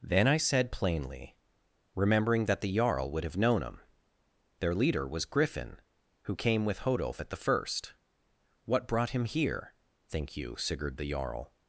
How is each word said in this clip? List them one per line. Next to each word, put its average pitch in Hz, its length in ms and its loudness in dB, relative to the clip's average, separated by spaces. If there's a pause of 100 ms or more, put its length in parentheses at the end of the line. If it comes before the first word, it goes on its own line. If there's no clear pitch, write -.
Then 92 260 4
I 147 100 6
said 131 340 2
plainly, 69 680 -2 (580)
remembering 110 500 4
that 98 160 2
the 95 140 -2
jarl 78 360 2
would 80 120 -2
have 85 140 -6
known 110 240 4
him, 60 180 -8 (800)
"Their 87 160 0
leader 95 320 0
was 76 180 -4
Griffin, 139 540 -2 (440)
who 98 120 -4
came 110 300 2
with 104 140 -2
Hodulf 87 420 -2
at - 100 -8
the - 80 -8
first. - 560 -4 (720)
What 123 220 0
brought 117 240 0
him 123 160 0
here, 110 500 -2 (340)
think 76 280 -6
you, 62 200 -8
Sigurd 71 420 -4
the 71 120 -4
jarl?" 64 460 -6 (140)